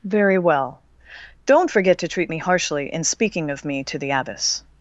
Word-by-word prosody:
"Very 200 Hz, -2 st, +3 dB
well." 150 Hz, -7 st, 0 dB, 0.6 s
"Don't 315 Hz, +6 st, +5 dB
forget 190 Hz, -, +3 dB
to 170 Hz, -, -3 dB
treat 170 Hz, 0 st, -3 dB
me 160 Hz, -, -5 dB
harshly 160 Hz, -5 st, -1 dB
in 160 Hz, -, -4 dB
speaking 180 Hz, -4 st, 0 dB
of 140 Hz, +1 st, -7 dB
me 140 Hz, -2 st, -4 dB
to 155 Hz, -, -6 dB
the 140 Hz, -1 st, -5 dB
abbess." 130 Hz, -, -1 dB
165 Hz, 185 wpm, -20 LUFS, 145-190 Hz, 0.6 s, Don't